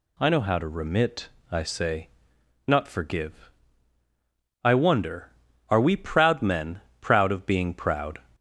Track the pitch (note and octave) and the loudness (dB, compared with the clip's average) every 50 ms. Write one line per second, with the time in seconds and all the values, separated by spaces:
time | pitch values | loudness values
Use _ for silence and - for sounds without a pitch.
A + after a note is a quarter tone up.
0 | _ _ _ _ C#3 D3+ E3 D3+ G#2+ G2 F2+ E2+ E2 D#2 D#2 E2 D#2 D#2 E2+ G#2+ | _ _ _ _ 0 2 2 2 0 0 -2 -2 -2 -6 -6 -6 -4 -2 0 0
1 | A#2+ A#2 - - - - _ _ _ _ F2 E2 E2 - - - F2+ E2 D#2+ D#2+ | 0 0 -2 -10 -18 -18 _ _ _ _ -6 -4 -4 -6 -6 -4 -4 -4 -4 -6
2 | E2 _ _ _ _ _ _ _ _ _ _ _ _ - C#3 C#3+ - - - F#2+ | -10 _ _ _ _ _ _ _ _ _ _ _ _ 0 0 0 0 -2 -8 -8
3 | E2 D#2 - E2 D#2 D#2 - - - - _ _ _ _ _ _ _ _ _ _ | -6 -4 -6 -6 -6 -8 -12 -18 -20 -20 _ _ _ _ _ _ _ _ _ _
4 | _ _ _ _ _ _ _ _ _ _ _ _ - A#2+ B2 B2+ D3 F3+ D#3+ A2+ | _ _ _ _ _ _ _ _ _ _ _ _ 0 2 2 4 4 2 2 2
5 | F2 D#2+ E2+ F2 - - _ _ _ _ _ _ _ _ G#2+ A2+ A#2 E3 G3 F#3+ | -2 -4 -8 -12 -16 -20 _ _ _ _ _ _ _ _ 2 4 4 2 0 -2
6 | - - - D#3+ D#3 E3 E3 C#3+ A2+ G2+ F2+ D#2+ D#2 D#2+ F2 F#2+ _ _ _ _ | -6 0 2 4 4 4 2 2 0 0 0 -2 -4 -6 -10 -12 _ _ _ _
7 | - - A#2+ G#2 G2 G2 G2+ F#2 - - G2 F#2 F2+ F2 E2+ - - F#2 D#2 D2 | 0 2 4 4 4 2 0 -4 -2 -2 0 0 0 -2 -4 -4 -4 -4 -2 -2
8 | D2 D2+ D2+ - _ _ _ _ | -6 -10 -12 -14 _ _ _ _